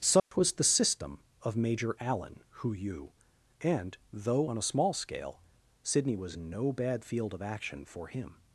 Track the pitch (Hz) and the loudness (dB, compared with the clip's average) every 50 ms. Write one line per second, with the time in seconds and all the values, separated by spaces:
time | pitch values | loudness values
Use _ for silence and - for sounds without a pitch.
0 | - - - 190 - _ - - 185 - - - 151 - - - - - - - | 4 8 6 6 6 _ 2 4 4 4 4 4 4 6 6 6 4 4 2 0
1 | - 71 71 - - _ _ _ - 117 107 117 113 117 117 113 120 113 113 - | -4 -10 -10 -14 -18 _ _ _ -4 -2 0 2 2 2 2 0 0 -4 -4 -4
2 | 120 123 127 92 - - - - - _ - - - 120 107 92 98 101 92 73 | -2 -2 -2 -2 -4 -8 -14 -20 -20 _ -14 -4 -4 -4 -2 -2 -4 -4 -4 -6
3 | 69 - _ _ _ _ _ _ _ _ _ _ - 165 175 117 90 92 - - | -10 -12 _ _ _ _ _ _ _ _ _ _ 0 0 0 0 -2 -6 -10 -12
4 | _ _ - 107 101 117 120 135 156 143 113 113 - - - 135 165 196 - - | _ _ -12 -4 0 2 2 2 2 2 0 -2 -2 0 2 2 2 2 0 -4
5 | - - 67 69 69 69 - - - - _ _ _ _ _ _ _ - - 147 | -6 -6 -8 -6 -6 -8 -10 -12 -20 -20 _ _ _ _ _ _ _ 0 2 2
6 | 131 139 113 92 95 87 82 85 82 82 87 101 123 139 131 120 123 127 127 113 | 2 2 -2 -2 -4 -8 -8 -8 -10 -8 -6 -2 -2 -2 -2 0 -2 -2 -2 -4
7 | - - 120 117 113 104 95 87 98 104 107 107 - - - 71 69 - - 87 | -4 -4 -4 -2 -2 -4 -4 -6 -6 -6 -6 -6 -8 -8 -10 -10 -14 -12 -12 -12
8 | 82 - - 131 107 67 60 - - _ | -10 -8 -8 -8 -8 -8 -12 -20 -20 _